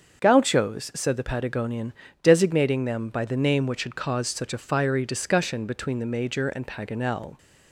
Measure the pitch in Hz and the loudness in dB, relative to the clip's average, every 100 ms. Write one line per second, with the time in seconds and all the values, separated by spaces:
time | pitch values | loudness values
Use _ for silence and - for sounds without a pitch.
0 | _ _ 202 262 262 131 104 110 - - | _ _ 6 6 6 2 0 -6 -10 -4
1 | 151 123 - 123 123 123 117 117 113 - | -2 -2 -2 -4 -2 -4 -4 -4 -8 -10
2 | - _ 165 165 185 160 139 131 127 113 | -20 _ 6 6 6 4 2 2 -2 -4
3 | 113 117 117 127 143 139 131 123 123 - | -4 -4 -2 2 2 2 0 -4 -8 -6
4 | - 123 120 - 127 120 - 139 139 135 | -4 -2 -4 -6 -8 -8 -4 -2 0 0
5 | 127 127 - 185 170 117 107 123 - 123 | -2 -6 0 0 0 -6 -6 -6 -4 -4
6 | 117 120 127 135 135 - 123 - 104 113 | -4 -4 -4 -2 -4 -4 -10 -10 -8 -4
7 | 127 110 - - _ _ _ | -2 -4 -8 -18 _ _ _